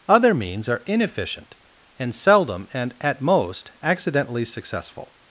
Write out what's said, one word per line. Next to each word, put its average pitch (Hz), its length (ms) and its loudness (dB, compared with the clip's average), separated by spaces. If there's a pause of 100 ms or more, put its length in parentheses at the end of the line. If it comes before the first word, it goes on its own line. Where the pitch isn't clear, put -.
Other 233 260 6
means 107 340 -2
are 120 180 -2
inefficient, - 680 -4 (420)
and 123 180 -4
seldom 165 580 2
and, 123 280 -4
at 143 200 -4
most, 131 500 0 (100)
accidentally 139 640 -2
successful. - 720 -10 (140)